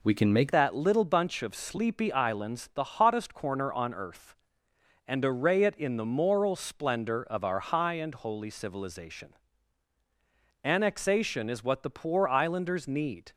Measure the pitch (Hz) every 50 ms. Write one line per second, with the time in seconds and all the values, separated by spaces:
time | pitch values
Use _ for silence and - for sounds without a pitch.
0 | - 110 104 - 110 101 101 110 143 139 - 156 139 135 87 131 156 190 208 226
1 | 214 156 185 170 175 180 - - 123 104 - - - - - 185 226 233 214 -
2 | 220 208 123 135 127 113 110 101 104 107 120 117 - - _ - 135 - - -
3 | 220 233 233 240 - - - - - 143 135 135 135 139 - 127 120 120 117 90
4 | 98 87 - - - - - _ _ _ _ _ _ _ _ _ _ _ _ _
5 | _ - 131 135 127 139 131 123 135 170 185 190 202 208 - - 147 131 120 113
6 | 110 113 123 143 165 190 202 202 202 202 185 - - - - _ 147 139 120 117
7 | 113 113 113 117 - - 110 104 98 95 92 98 - - - 160 170 170 170 165
8 | 156 160 135 - - 113 107 107 107 107 - - - 104 90 98 98 92 82 92
9 | 85 82 - - - 71 - _ _ _ _ _ _ _ _ _ _ _ _ _
10 | _ _ _ _ _ _ _ _ _ _ _ _ - 135 165 196 214 202 196 -
11 | - 196 196 220 214 - - 135 110 110 123 113 110 127 131 - - 139 - -
12 | - 160 165 190 196 131 131 135 151 165 175 185 180 175 180 175 139 139 135 147
13 | 151 143 104 85 - - _